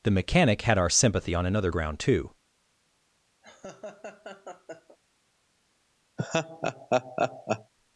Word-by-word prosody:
The 110 - +1
mechanic 105 - +3
had 115 -5 +3
our 85 -1 +2
sympathy 80 +2 +4
on 90 +1 -1
another 95 0 0
ground 80 -3 -4
too. - - 0
90 Hz, 70 wpm, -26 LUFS, 85-105 Hz, -, sympathy